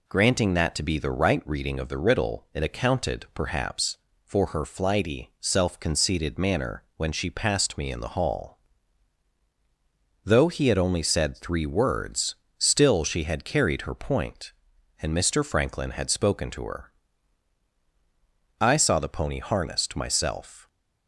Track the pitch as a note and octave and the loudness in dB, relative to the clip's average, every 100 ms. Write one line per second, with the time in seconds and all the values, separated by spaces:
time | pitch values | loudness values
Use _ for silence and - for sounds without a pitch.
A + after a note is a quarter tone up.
0 | _ F#2+ A2 B2 G#2 F2 E2+ - D2+ D#2 | _ 4 4 4 2 4 2 -2 -2 -2
1 | C#2 B1+ D#2+ C#3+ - D2 C#2 C2+ C2 C2+ | -2 2 2 2 -2 -4 -4 -4 -4 0
2 | F#2 B2 A1+ A1+ _ D2 D2+ - B2 C3 | 2 2 0 -4 _ -4 -4 0 0 0
3 | - A#1+ - - C#2+ D2 G1+ - - - | -2 -6 -8 -8 -4 -4 -4 -4 -4 -4
4 | _ _ _ G2 F#2 D#2 C#2 - F#2+ G#2 | _ _ _ 0 0 -2 -6 -2 0 0
5 | F2 C2 B1+ _ - G2 F2+ - E2+ D2 | -2 -6 -10 _ 0 2 2 0 -2 0
6 | - F2+ D2+ C#2+ F#2+ F2 B1 G1+ _ - | 0 0 -2 -2 0 0 -2 -8 _ -4
7 | D#2+ D#2+ F2+ - G#2+ G2 - - C#2 A#1+ | -4 -2 -6 -2 -2 0 -2 -4 -6 -6
8 | A1+ - D#2+ G1+ G1+ _ _ _ _ _ | -6 -2 -2 -4 -10 _ _ _ _ _
9 | _ _ _ _ _ _ _ _ _ _ | _ _ _ _ _ _ _ _ _ _
10 | _ _ - A2+ E3 - C#3 F#2+ F2+ F2+ | _ _ 4 6 6 2 2 4 2 0
11 | D#2 E2+ D2+ C2 - E2+ D2+ D2+ B2 A#1+ | 0 0 0 -2 -4 -2 0 0 0 0
12 | G1+ G#1 - - _ _ - - C#3+ F#2+ | -4 -6 -6 -8 _ _ 0 6 6 6
13 | D#2 E2+ D#2+ D#2 - D3 G#2+ C2+ - B1 | 2 -2 -2 -4 -2 0 2 0 -4 -8
14 | - C3 B1 - - _ _ _ _ _ | -2 -2 -2 -8 -20 _ _ _ _ _
15 | D#2+ E2 F2 D3+ D3 E2 C#2 - C2 C2 | -2 0 2 0 0 0 0 -4 -6 -4
16 | C2 - G#2 - B1+ - A1 - - _ | -4 0 2 0 -6 -8 -10 -10 -14 _
17 | _ _ _ _ _ _ _ _ _ _ | _ _ _ _ _ _ _ _ _ _
18 | _ _ _ _ _ _ A2+ D3+ - E2+ | _ _ _ _ _ _ 2 4 4 2
19 | C#2+ - D2+ C2+ - G#2 E2 - - - | 0 -4 -4 -4 -2 -2 0 -4 -4 -6
20 | B1 - D#2 G1+ - - _ _ _ _ | -2 0 -2 -4 -12 -20 _ _ _ _